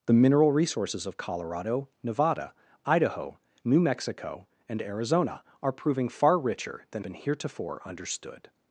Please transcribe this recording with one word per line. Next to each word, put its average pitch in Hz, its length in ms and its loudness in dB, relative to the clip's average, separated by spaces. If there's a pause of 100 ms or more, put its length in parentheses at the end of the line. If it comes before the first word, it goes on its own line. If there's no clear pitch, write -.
The 117 60 6
mineral 139 380 8
resources 107 540 -2
of 95 120 -8
Colorado, 90 720 -4 (140)
Nevada, 120 520 -2 (340)
Idaho, 139 500 0 (260)
New 131 160 4
Mexico, 117 680 -2 (200)
and 107 140 -6
Arizona 117 640 -2 (180)
are 139 100 -2
proving 131 380 -2
far 170 300 4
richer - 500 -6
than 104 140 -6
been 92 160 -8
heretofore 104 680 -6
understood. - 680 -12 (200)